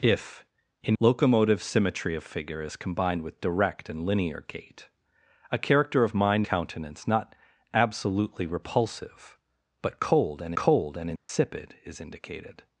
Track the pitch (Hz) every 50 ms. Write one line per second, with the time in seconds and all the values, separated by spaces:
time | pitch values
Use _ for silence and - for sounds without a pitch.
0 | - 117 101 - - - - - - _ _ _ _ _ _ _ - - 107 -
1 | 117 117 127 - 151 131 123 110 110 107 107 98 - - - 117 101 92 - -
2 | - 92 82 78 - - - 80 76 78 78 78 78 76 - - - 95 87 95
3 | 92 90 90 85 78 80 - _ - 92 87 92 101 92 - - - - 80 78
4 | - 98 104 101 90 82 71 - - - - - - - _ - - _ _ _
5 | _ _ _ _ _ _ _ _ _ - - - - - 139 143 147 - - 135
6 | 117 104 - 98 101 101 101 107 104 - 104 90 82 - - 87 78 73 76 -
7 | - - 110 113 - _ - _ _ _ _ _ _ _ - 110 117 113 110 -
8 | - 104 95 101 104 101 _ - 92 80 87 85 _ - - 123 117 107 - -
9 | - - - - - - - _ _ _ _ _ _ _ _ _ - 92 - _
10 | - - 165 156 110 78 76 73 85 82 85 - - 170 156 113 80 73 73 87
11 | 82 85 - - _ - - - 151 - - 76 - - - _ _ - 82 -
12 | - 76 - - - - 80 78 78 - - - _ _ _ _